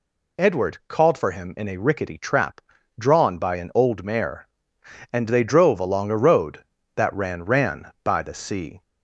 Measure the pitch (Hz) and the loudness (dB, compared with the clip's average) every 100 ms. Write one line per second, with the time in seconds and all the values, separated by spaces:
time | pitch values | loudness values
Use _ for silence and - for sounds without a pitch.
0 | _ _ _ - 196 160 92 - _ - | _ _ _ 0 0 2 -4 -4 _ 2
1 | 160 160 101 90 90 - 104 92 117 151 | 2 4 -4 -4 -10 -8 -8 -2 -2 -2
2 | 92 82 - 139 78 - _ _ _ - | -6 -8 -2 0 -2 -8 _ _ _ -4
3 | 117 165 123 87 92 90 87 113 127 101 | 2 4 4 0 -4 -4 -2 2 2 0
4 | 92 113 78 - _ _ _ _ - - | -4 -4 -4 -8 _ _ _ _ -20 -20
5 | - 120 113 120 113 147 180 95 92 98 | -6 -4 2 2 4 4 4 2 -2 -2
6 | 101 110 139 139 76 - _ _ _ - | -2 2 4 4 0 -10 _ _ _ -4
7 | 110 98 95 87 87 131 117 71 - _ | -2 -2 -6 -6 -2 0 0 -4 -16 _
8 | - 90 76 - - 101 76 - _ _ | -2 -2 -4 -12 -8 -8 -8 -14 _ _